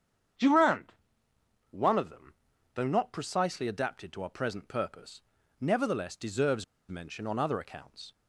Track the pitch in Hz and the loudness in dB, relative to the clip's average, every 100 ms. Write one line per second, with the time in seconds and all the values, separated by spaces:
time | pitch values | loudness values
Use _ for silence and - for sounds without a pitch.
0 | _ _ _ _ 269 311 311 135 - _ | _ _ _ _ 6 8 6 4 -4 _
1 | _ _ _ _ _ _ _ 92 147 214 | _ _ _ _ _ _ _ 2 4 4
2 | 95 - - _ _ _ _ - 131 190 | 0 -12 -20 _ _ _ _ -2 2 2
3 | - - 143 185 180 - 120 104 127 - | 0 -8 -2 0 0 0 -4 -2 -4 -6
4 | 92 98 92 - 127 98 - 123 101 - | -14 -8 -10 -4 -4 -4 -6 -4 -4 -6
5 | - - _ _ _ _ 135 233 254 135 | -20 -20 _ _ _ _ 0 0 0 -2
6 | 87 - 113 101 143 123 95 _ - 87 | -4 -8 -6 0 0 0 -4 _ -12 -12
7 | 82 - 110 110 151 110 82 78 76 - | -10 -8 -4 -2 -2 -2 -4 -16 -18 -20
8 | - _ | -20 _